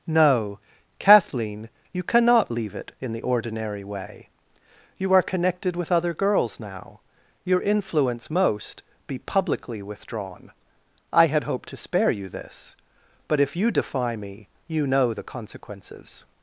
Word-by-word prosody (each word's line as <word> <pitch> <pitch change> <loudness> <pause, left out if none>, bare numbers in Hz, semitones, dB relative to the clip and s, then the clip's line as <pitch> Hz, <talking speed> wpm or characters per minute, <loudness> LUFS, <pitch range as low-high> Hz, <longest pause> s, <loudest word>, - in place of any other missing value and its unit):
"No, 135 -11 +3 0.4
Kathleen, 115 - +5 0.2
you 180 -1 -4
cannot 235 - +4
leave 110 -3 -4
it - - -8
in 130 -3 -5
the 115 0 -5
ordinary 110 -5 -3
way. 100 -1 -9 0.7
You 190 0 0
are 190 - +8
connected 180 0 -1
with 175 0 -4
other 175 0 +2
girls 195 - +1
now; 100 -4 -11 0.4
your 180 0 +2
influence 165 - 0
most 155 - -1 0.2
be 135 -2 -5
publicly 155 - -2
withdrawn. 100 -1 -9 0.6
I - - +7
had - - 0
hoped - - -5
to - - -9
spare - - +1
you 100 -2 -5
this, - - -9 0.5
but 150 -2 +2
if 140 +2 +1
you 215 +7 +2
defy 125 - -1
me 100 -1 -11 0.2
you 160 -3 -1
know 130 -3 +2
the - - -8
consequences." 105 -4 -11
130 Hz, 140 wpm, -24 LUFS, -, 0.7 s, are